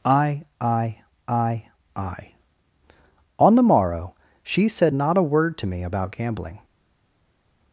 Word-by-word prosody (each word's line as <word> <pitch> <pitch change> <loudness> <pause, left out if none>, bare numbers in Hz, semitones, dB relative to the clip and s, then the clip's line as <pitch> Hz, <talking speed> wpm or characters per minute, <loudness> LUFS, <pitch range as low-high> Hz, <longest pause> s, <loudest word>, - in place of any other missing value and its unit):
I 145 +4 +2
I 115 -2 -2 0.3
I 115 -2 -2 0.3
I 95 -2 -10 1.1
On 200 - +8
the 255 - +6
morrow 90 - +2 0.3
she 190 +5 +1
said 170 -8 +3
not 140 +4 0
a 195 - +4
word 155 +1 0
to 110 - -5
me 90 -1 -7
about 95 +1 -5
gambling. 110 -8 -8
120 Hz, 125 wpm, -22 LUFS, 95-155 Hz, 1.1 s, On